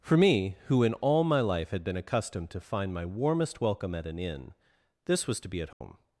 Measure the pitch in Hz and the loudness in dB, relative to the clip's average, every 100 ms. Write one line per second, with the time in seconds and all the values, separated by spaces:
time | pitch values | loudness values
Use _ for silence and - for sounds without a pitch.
0 | - 160 190 113 95 95 - 131 117 - | 4 6 6 4 0 -6 0 4 4 2
1 | 135 156 165 143 110 87 82 95 87 92 | 2 2 4 2 2 0 -2 -4 -2 -4
2 | - 120 - 98 85 90 - 107 98 87 | -2 -2 -2 -8 -8 -10 -6 -4 -4 -4
3 | 87 101 143 165 160 - 110 101 92 85 | -6 -2 0 0 -2 -2 -2 -2 -4 -6
4 | 80 80 90 71 64 - _ _ _ _ | -6 -6 -6 -6 -12 -20 _ _ _ _
5 | - 180 - 113 95 92 80 - - - | -2 -2 0 -6 -6 -6 -8 -10 -18 -18
6 | _ _ | _ _